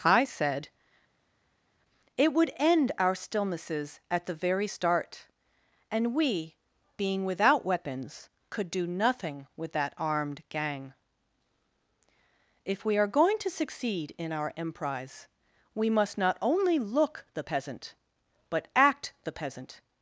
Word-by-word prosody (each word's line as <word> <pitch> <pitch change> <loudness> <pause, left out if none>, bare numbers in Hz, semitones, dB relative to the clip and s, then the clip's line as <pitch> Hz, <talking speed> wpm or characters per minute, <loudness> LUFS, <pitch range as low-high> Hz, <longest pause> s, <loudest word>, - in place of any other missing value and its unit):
I 240 - +8
said: 150 - -2 1.5
"It 310 +3 +5
would 330 -3 +4
end 305 -2 +5
our 185 0 +4
stillnesses 175 -6 -4
at 175 0 -1
the 180 - -4
very 185 +5 0
start; 175 -4 -1 0.7
and 235 +3 0
we, 190 - 0 0.4
being 195 -1 -1
without 210 +10 +5
weapons, 150 -7 -4 0.2
could 200 -6 -4
do 180 -1 -1
nothing 175 - -1
with 165 0 -7
that 145 -2 -1
armed 150 0 -2
gang. 140 -3 -4 1.7
If 195 +2 -4
we 215 -1 +2
are 210 0 +4
going 345 - +5
to 390 -3 -3
succeed 240 - -4
in 165 -1 -6
our 150 -1 -3
emprise, 140 -5 -6 0.5
we 220 +1 +1
must 210 -2 +2
not 185 -2 +2
only 340 - +3
look 280 +6 0
the - - -4
peasant - - -5 0.6
but - - -2
act 280 +1 +6
the - - -5
peasant." - - -9
190 Hz, 130 wpm, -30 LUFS, 160-245 Hz, 1.7 s, I